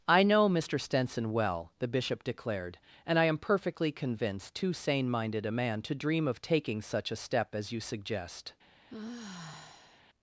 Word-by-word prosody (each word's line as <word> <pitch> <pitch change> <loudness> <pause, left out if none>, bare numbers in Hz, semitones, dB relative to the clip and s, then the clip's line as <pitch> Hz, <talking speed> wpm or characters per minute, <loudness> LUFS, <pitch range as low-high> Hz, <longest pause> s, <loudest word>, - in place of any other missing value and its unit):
"I 175 +4 +9
know 210 +1 +7
Mister 160 -5 +1
Stenson 125 -4 -1
well," 90 -7 -1
the 125 - -2
Bishop 125 0 -1
declared, 100 -8 -5 0.3
"and 165 0 +4
I 165 - +7
am 160 -1 +3
perfectly 175 -3 0
convinced 115 -9 -4
too 185 -2 -1
sane 135 -5 0
minded 110 -2 -1
a 105 - -2
man 115 -2 -1
to 140 +7 -4
dream 155 +2 +1
of 120 -4 -2
taking 145 -10 0
such - - -3
a - - -5
step - - -1
as 105 0 -5
you 115 - -4
suggest. 105 -5 -7
125 Hz, 165 wpm, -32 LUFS, 110-155 Hz, 0.3 s, I